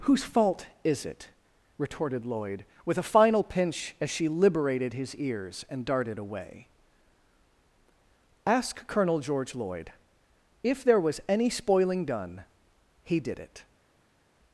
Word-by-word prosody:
"Whose 275 -3 +5
fault 210 -7 +2 0.2
is 155 -3 0
it?" - - -12 0.5
retorted 140 -3 -4
Lloyd, 105 -4 -6 0.2
with 170 0 0
a 180 - -3
final 220 -2 +8
pinch 180 -3 -2
as 150 - -1
she 165 - 0
liberated 155 - +2
his 130 +1 -6
ears 105 -11 -6
and 130 -5 -7
darted 125 -5 -1
away. 105 -1 -11 1.8
"Ask 245 +3 +1
Colonel 175 -6 +2
George 140 -3 -3
Lloyd. 90 - -8 0.7
If 260 +3 0
there 240 -4 +7
was 155 -5 -1
any 230 +5 +3
spoiling 185 -3 +2
done, 95 - -6 0.6
he 170 -2 0
did - - -7
it." - - -17
150 Hz, 130 wpm, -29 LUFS, 125-190 Hz, 1.8 s, final